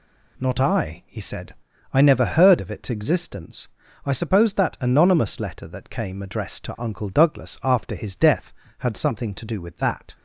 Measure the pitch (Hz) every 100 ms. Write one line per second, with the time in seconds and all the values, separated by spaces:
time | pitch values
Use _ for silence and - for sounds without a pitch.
0 | _ _ _ _ 131 127 139 190 82 76
1 | _ - - 98 87 - _ _ _ 131
2 | 147 127 101 - 190 165 92 107 - 110
3 | 107 175 - 98 80 - - _ _ _
4 | - 135 156 196 226 - 170 - 123 131
5 | 185 175 107 - 101 - 87 92 - -
6 | 101 95 95 113 95 - - - 117 101
7 | 104 117 165 - - - 131 127 - 95
8 | 107 - 160 - - - - _ 123 107
9 | 147 117 113 98 110 107 85 - 131 -
10 | - -